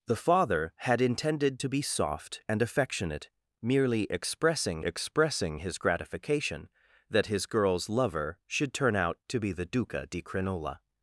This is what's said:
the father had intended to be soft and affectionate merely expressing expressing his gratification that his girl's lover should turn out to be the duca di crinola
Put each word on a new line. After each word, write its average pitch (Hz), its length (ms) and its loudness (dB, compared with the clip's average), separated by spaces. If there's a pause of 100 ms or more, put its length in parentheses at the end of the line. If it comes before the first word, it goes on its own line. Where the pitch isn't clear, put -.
the 117 80 2
father 104 600 2
had 120 240 2
intended 139 580 0
to 135 100 -4
be 139 120 0
soft - 680 -4
and 110 140 2
affectionate 104 680 -2 (320)
merely 120 480 2
expressing 90 760 -2
expressing 87 760 0
his 85 200 -6
gratification 87 920 -2 (400)
that 107 180 2
his 101 200 0
girl's 95 420 2
lover 87 580 0
should - 280 -2
turn 120 220 2
out 85 220 0 (100)
to 123 120 -2
be 101 120 0
the 87 140 -4
duca 80 400 -2
di 85 160 -6
crinola 92 580 -4 (240)